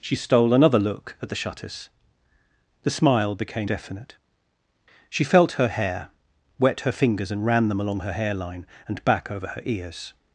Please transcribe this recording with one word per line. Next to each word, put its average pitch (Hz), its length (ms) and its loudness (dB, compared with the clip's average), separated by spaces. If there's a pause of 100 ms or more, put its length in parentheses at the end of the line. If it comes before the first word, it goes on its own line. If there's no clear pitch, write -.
She - 140 -4
stole 120 380 4
another 131 260 6
look 101 420 -4
at 110 80 -10
the 110 60 -6
shutters. - 540 -10 (920)
The - 80 -2
smile 113 460 2
became 104 340 -6
definite. 101 520 -8 (960)
She - 120 -4
felt 175 380 4
her 123 80 4
hair, 92 400 -4 (500)
wet 127 220 2
her 127 120 -2
fingers 104 380 0
and 104 160 -4
ran 117 220 2
them 101 140 -2
along 101 180 -4
her 92 140 -6
hairline 92 500 -6 (240)
and - 160 -6
back 107 260 2
over 95 180 -8
her - 180 -12
ears. 90 480 -8 (200)